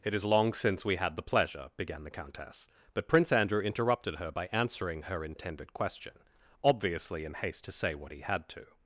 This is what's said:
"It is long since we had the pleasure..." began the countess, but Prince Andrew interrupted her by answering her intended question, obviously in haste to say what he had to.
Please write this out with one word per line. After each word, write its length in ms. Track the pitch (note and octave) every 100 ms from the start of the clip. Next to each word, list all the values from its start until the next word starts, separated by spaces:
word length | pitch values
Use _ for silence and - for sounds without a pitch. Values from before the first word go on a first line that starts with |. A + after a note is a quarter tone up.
"It 120 | G#2+
is 100 | G2+
long 280 | G#2 G#2+ A2+
since 300 | - A2+ F#2
we 120 | G#2
had 200 | F2+ F2+
the 60 | D#2+
pleasure..." 480 | - A#2+ E2 D2 C2+ -
began 260 | E2+ D2+
the 60 | D2+
countess, 580 | F#2+ C#2+ - - - - _ _
but 140 | - -
Prince 240 | D#3+ E3+
Andrew 300 | B2 G2+ G#2
interrupted 540 | G2+ - A#2 A#2+ -
her 160 | D#2 E2+
by 160 | E2+ F2+
answering 520 | A2 A#2+ - F2+ D#2+
her 200 | D2+ F2+
intended 500 | D#2 D#2 F#2 D2+ -
question, 400 | - G2+ - - - _ _ - _
obviously 600 | C#3+ B2+ G2 D#2+ - E2
in 100 | D#2
haste 300 | D#2 F2+ -
to 60 | -
say 240 | - F#2
what 160 | D2 C#2+
he 100 | D2
had 280 | - F#2 -
to. 160 | - - _